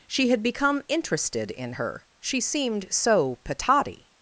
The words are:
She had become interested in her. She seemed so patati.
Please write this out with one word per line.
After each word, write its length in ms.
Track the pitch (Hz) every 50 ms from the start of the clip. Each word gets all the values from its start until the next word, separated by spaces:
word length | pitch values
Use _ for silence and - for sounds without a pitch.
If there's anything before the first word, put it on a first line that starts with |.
| _
She 220 | - - - 262 240
had 120 | 254 220
become 420 | 214 247 233 - 285 285 285 277 -
interested 640 | - 285 330 320 - 170 151 - - - 113 110 98
in 220 | - - 127 120
her. 340 | 123 120 120 101 - - _ _ _ _
She 200 | - - - 254
seemed 480 | - - - 302 277 240 220 208 185 -
so 480 | - - - 240 220 185 143 131 123 - _
patati. 640 | - 143 - - - 269 285 - - - - _ _ _ _